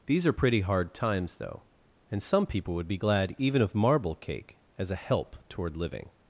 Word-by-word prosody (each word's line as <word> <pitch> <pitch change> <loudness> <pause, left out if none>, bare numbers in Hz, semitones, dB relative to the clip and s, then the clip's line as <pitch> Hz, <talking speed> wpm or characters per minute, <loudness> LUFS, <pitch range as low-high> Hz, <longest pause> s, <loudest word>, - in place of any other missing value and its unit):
These 165 +5 +3
are 150 - +6
pretty 125 -6 +3
hard 95 -3 0
times, 95 -7 -1
though, - - -11 0.5
and 100 -1 -3
some 195 - +3
people 95 - -4
would 85 -1 -4
be 100 - -2
glad 95 -2 +2
even 135 -1 +3
of 100 - +1
marble 110 - +4
cake - - -10 0.2
as 95 0 -4
a 95 - -2
help - - -2
toward 85 -2 -6
living. 85 -1 -6
100 Hz, 200 wpm, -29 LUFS, 90-130 Hz, 0.5 s, are